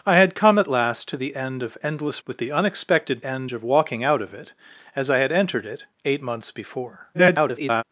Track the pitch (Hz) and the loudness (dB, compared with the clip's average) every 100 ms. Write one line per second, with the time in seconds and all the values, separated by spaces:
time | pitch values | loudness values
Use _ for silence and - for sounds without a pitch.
0 | - 175 185 - 214 208 190 127 120 117 | 4 6 4 6 4 6 2 0 0 -2
1 | - 139 135 139 131 131 117 - 151 151 | -8 -6 -6 -6 -8 -6 -8 -6 -6 -4
2 | 147 - - 120 120 147 202 - - 160 | -6 -6 -10 -6 -4 0 -2 -4 0 0
3 | - 123 135 131 131 120 117 143 156 117 | 0 -6 -6 -8 -6 -8 2 2 2 -2
4 | 131 139 98 101 - _ - - - - | 0 0 -2 -12 -18 _ -20 -20 -10 -6
5 | 135 131 135 170 190 117 104 117 - _ | 0 2 4 2 2 -2 -6 -12 -16 _
6 | 143 139 131 117 - - 101 127 123 101 | -2 -2 -4 -8 -8 -14 -12 -10 -12 -16
7 | - - 180 156 147 120 139 117 - | -12 4 4 4 0 -2 -2 -2 0